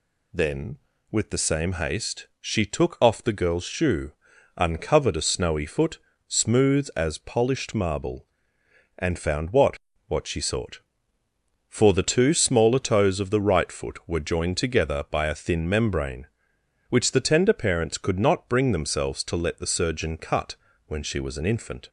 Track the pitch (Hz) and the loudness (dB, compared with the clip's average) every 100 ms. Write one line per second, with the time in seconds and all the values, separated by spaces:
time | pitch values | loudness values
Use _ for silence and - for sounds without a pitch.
0 | _ _ _ 87 78 69 69 - _ _ | _ _ _ -2 -2 -2 -8 -12 _ _
1 | _ 107 - - - 78 85 85 73 80 | _ -2 -2 -4 -2 0 0 -2 -4 -4
2 | - - - _ - - 104 - 170 - | -6 -10 -14 _ -4 -2 -2 2 0 4
3 | 120 - - 101 87 87 - - 156 80 | 4 4 -4 0 0 0 -6 -2 0 0
4 | 67 _ _ _ _ - 87 82 - 151 | -4 _ _ _ _ -2 -2 -2 2 4
5 | 127 80 - - 87 78 73 - 160 - | 4 0 -2 0 0 0 -2 0 -2 -2
6 | _ _ _ - - 120 135 139 139 - | _ _ _ -2 2 4 4 2 0 -2
7 | 82 - - 120 123 131 - 110 87 71 | -2 -4 -6 -2 0 -2 -4 -2 -2 -2
8 | 67 65 _ _ _ _ _ _ _ - | -4 -8 _ _ _ _ _ _ _ -6
9 | 90 87 - 76 82 123 135 - _ _ | -4 -2 -2 -2 0 2 2 0 _ _
10 | _ 76 - 78 - 67 - - _ _ | _ -4 -4 -6 -4 -6 -6 -16 _ _
11 | _ _ _ _ _ _ _ - 107 92 | _ _ _ _ _ _ _ 4 6 6
12 | - - 127 170 - 123 113 127 - 107 | 2 2 4 4 2 6 6 4 2 4
13 | 101 95 95 107 101 90 - - 58 - | 4 0 0 0 4 2 2 -6 -12 -12
14 | - 82 73 82 85 90 131 123 78 71 | -4 -4 -2 -2 0 -2 0 2 2 -2
15 | - 76 76 76 - 85 82 104 113 87 | -2 -2 -2 -4 -2 -2 0 0 0 -2
16 | 69 64 - _ _ _ _ _ _ 139 | -4 -8 -16 _ _ _ _ _ _ 0
17 | - 135 - 156 196 208 104 85 80 - | 2 -2 2 2 2 2 0 0 -2 -4
18 | - 92 123 170 _ 123 135 87 71 - | -4 0 0 0 _ 0 2 0 -2 -2
19 | 69 69 - 87 85 - - - 85 80 | -2 -4 -4 -2 -2 -4 -6 -2 -2 -2
20 | 80 82 - 123 - - _ _ _ 78 | -6 -6 -4 -4 -4 -16 _ _ _ -8
21 | 71 71 67 69 82 113 - 64 - | -6 -6 -6 -4 -2 -2 -6 -12 -10